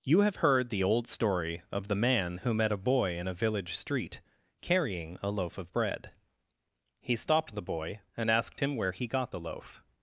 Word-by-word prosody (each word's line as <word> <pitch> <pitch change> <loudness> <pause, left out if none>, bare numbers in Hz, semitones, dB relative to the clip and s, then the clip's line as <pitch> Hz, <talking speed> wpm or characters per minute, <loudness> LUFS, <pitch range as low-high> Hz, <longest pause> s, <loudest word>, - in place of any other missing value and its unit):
You 165 +9 +6
have 205 -2 +3
heard 125 -3 +4
the 100 -3 +1
old 110 +5 +3
story 90 -8 0
of 100 0 -4
the 105 - +1
man 100 -6 +2
who 115 +3 0
met 110 0 +2
a 105 - +1
boy 100 -5 +1
in 90 - -4
a 95 - -3
village 100 -3 -1
street - - -3 0.4
carrying 95 - 0
a 100 - -1
loaf 95 -3 -3
of 90 -2 -10
bread. - - -1 0.9
He 120 - 0
stopped 155 +1 +2
the 105 - -4
boy 80 +3 -5 0.2
and 115 -1 +1
asked 115 +1 +1
him 140 +1 +1
where 95 -6 0
he 95 +7 -4
got 130 0 -2
the - - -6
loaf. 85 -1 -10
105 Hz, 205 wpm, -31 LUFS, 90-125 Hz, 0.9 s, You